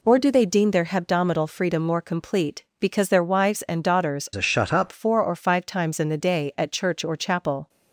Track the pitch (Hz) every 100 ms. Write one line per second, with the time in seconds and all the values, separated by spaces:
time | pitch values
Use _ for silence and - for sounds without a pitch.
0 | - 262 277 269 208 202 208 190 170 190
1 | 175 175 180 160 156 - 180 160 165 170
2 | - 165 - 202 147 - _ _ 190 -
3 | 196 185 170 190 196 208 - 170 165 180
4 | 165 143 - 101 - - 107 165 190 -
5 | 220 226 185 170 - 180 - 190 165 160
6 | 156 156 180 175 143 - 175 - 185 165
7 | 160 160 - 180 156 139 151 _ _